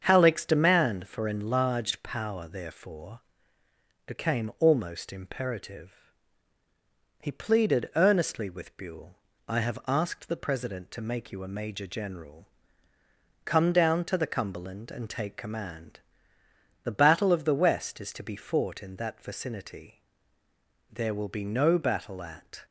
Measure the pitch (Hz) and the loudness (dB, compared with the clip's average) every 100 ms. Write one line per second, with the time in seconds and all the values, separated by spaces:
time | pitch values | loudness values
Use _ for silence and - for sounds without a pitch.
0 | - 185 165 160 - 147 165 180 131 95 | 8 8 8 6 2 4 6 6 4 0
1 | 92 - 107 104 104 127 131 120 110 - | -6 -4 -2 -2 0 2 2 0 -2 -6
2 | - 120 107 95 82 95 85 - 95 78 | -6 -6 -4 -6 -8 -8 -10 -10 -12 -12
3 | 85 117 _ _ _ _ _ _ _ _ | -12 -14 _ _ _ _ _ _ _ _
4 | - - 170 127 107 - 160 143 87 85 | -14 -4 0 0 -2 4 6 6 0 -8
5 | - 95 92 - 131 110 - 95 92 _ | -10 -12 -12 -6 -6 -6 -10 -14 -16 _
6 | _ _ _ _ _ _ _ _ _ _ | _ _ _ _ _ _ _ _ _ _
7 | _ _ 151 - - 220 214 131 - 151 | _ _ -8 -8 2 4 6 2 2 4
8 | 190 190 - - 101 87 - - 92 80 | 6 6 0 -4 -6 -6 -12 -10 -10 -10
9 | 78 - _ _ - 113 113 107 - 143 | -14 -20 _ _ -4 -2 0 -4 0 0
10 | 170 - - 170 - 131 120 92 87 - | 0 -6 -6 -4 -2 -2 -2 -6 -8 -8
11 | 110 120 - 98 92 101 107 101 95 - | -4 -4 -6 -8 -6 -6 -6 -6 -8 -6
12 | 101 90 76 78 95 _ _ _ _ _ | -6 -8 -12 -16 -20 _ _ _ _ _
13 | _ _ _ _ - 160 170 175 165 165 | _ _ _ _ 0 4 6 4 4 2
14 | 170 180 170 - 104 90 92 95 117 - | 0 -2 0 -2 -2 -4 -8 -10 -10 -10
15 | 113 - 104 - 107 110 95 80 85 - | -8 -6 -6 -8 -8 -6 -6 -10 -16 -20
16 | _ _ _ _ _ _ _ _ 120 104 | _ _ _ _ _ _ _ _ -8 4
17 | 147 165 196 170 147 139 170 101 - - | 4 6 4 2 2 4 4 2 -4 -10
18 | 101 - 104 101 - 160 104 85 95 95 | -12 -10 -10 -10 -2 0 0 -6 -12 -6
19 | 113 - - - 131 107 - 82 80 _ | -8 -6 -12 -8 -8 -8 -10 -14 -16 _
20 | _ _ _ _ _ _ _ _ _ - | _ _ _ _ _ _ _ _ _ -4
21 | 113 104 104 104 101 117 151 175 131 98 | -2 -2 -4 -4 -2 2 4 4 2 0
22 | - 95 85 78 _ - - | -4 -10 -10 -12 _ -20 -18